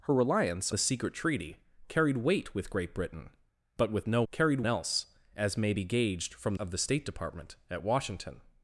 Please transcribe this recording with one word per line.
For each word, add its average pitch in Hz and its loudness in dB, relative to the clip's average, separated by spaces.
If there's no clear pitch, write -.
Her - 2
reliance 123 4
the 101 0
secret 117 0
treaty 87 -2
carried 147 2
weight 151 0
with - -2
Great 90 -2
Britain, 82 -6
but 113 2
with 107 0
no 117 4
carried 147 2
else, 107 -2
as 104 0
may 104 2
be 98 0
gauged 98 0
from - -2
of 92 -4
the 85 -4
State 147 0
Department - -8
at 85 -6
Washington. 101 -2